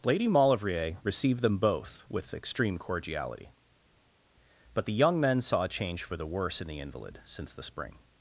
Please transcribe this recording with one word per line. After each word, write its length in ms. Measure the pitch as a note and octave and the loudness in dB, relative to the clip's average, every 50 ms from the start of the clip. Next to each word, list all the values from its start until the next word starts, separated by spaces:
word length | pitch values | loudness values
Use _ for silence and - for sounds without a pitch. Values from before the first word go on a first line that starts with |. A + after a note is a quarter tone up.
| - | 2
Lady 240 | B2 C#3 F#3+ A#3+ | 2 2 2 2
Maulevrier 680 | A3+ G3 C#3+ C3+ C#3 C3 G2+ G#2 G2+ F2 E2 D#2+ E2 F2 - - | 4 6 6 8 8 6 4 2 -2 0 0 0 -2 -4 -2 -2
received 400 | G2+ G2+ - - C3+ B2+ A#2+ A#2+ | 0 0 2 2 2 2 4 4
them 160 | A2 G2+ F#2 | 2 4 4
both 460 | G#2+ G#2+ F2+ D2+ G#1 - - - - - | 4 2 2 2 -4 -10 -16 -16 -12 -6
with 240 | - F#2+ - - - | -6 -6 -6 -6 -10
extreme 460 | - - - - - A#2+ G#2 F#2 E2+ | -8 -6 -4 0 2 2 2 2 -2
cordiality. 720 | - - F#2 F2 D#2 D#2+ D#2 D2+ C2+ B1 A#1 - - - - _ _ _ _ _ _ _ _ _ _ _ _ _ _ _ _ _ _ _ _ _ _ - - | -4 -4 -4 -4 -4 -4 -6 -4 -4 -6 -8 -10 -14 -20 -20 _ _ _ _ _ _ _ _ _ _ _ _ _ _ _ _ _ _ _ _ _ _ -4 -4
But 100 | A2 - | -4 -2
the 80 | - | 0
young 260 | G#2+ G#2+ C#3+ E3 F3+ | 2 4 4 4 4
men 220 | E3 D3 C3+ B2+ B2+ | 4 2 4 2 2
saw 240 | A#2+ - - F2+ F#2 | 2 2 0 0 0
a 40 | F#2 | -2
change 340 | - - G#2 F2 E2+ E2+ - | -2 -4 -4 -4 -4 -6 -6
for 140 | - F2+ | -8 -6
the 80 | D#2 D#2+ | -6 -6
worse 340 | D#2 E2+ G2 F#2 F2 - - | -4 -2 -2 -2 -2 -4 -6
in 80 | F2+ | -6
the 120 | D#2 D2+ D2 | -8 -8 -8
invalid 420 | C#2+ C#2+ C2 B1 G#1 G1+ - - - | -10 -10 -10 -12 -12 -12 -14 -16 -10
since 300 | - - - - - - | -8 -8 -8 -6 -10 -10
the 100 | - - | -10 -10
spring. 360 | - - D2+ C2+ - - - _ _ _ _ | -10 -8 -10 -10 -10 -12 -20 _ _ _ _